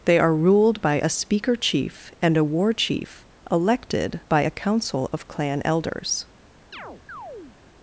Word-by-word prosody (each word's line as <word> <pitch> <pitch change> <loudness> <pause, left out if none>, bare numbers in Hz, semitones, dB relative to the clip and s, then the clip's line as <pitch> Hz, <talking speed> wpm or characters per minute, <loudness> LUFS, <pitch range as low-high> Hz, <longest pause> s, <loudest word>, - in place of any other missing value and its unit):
They 175 -1 +6
are 165 -1 +4
ruled 205 +7 +4
by 150 -4 +2
a 155 +3 0
speaker 210 +8 0
chief 170 - -2
and 170 -2 +3
a 160 - +4
war 170 +9 +1
chief - - -3 0.3
elected 185 +1 -1
by 155 -2 +4
a 155 - 0
council 200 - -2
of 155 - -7
clan 145 -2 -4
elders. 160 0 -2
165 Hz, 140 wpm, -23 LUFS, 155-210 Hz, 0.3 s, They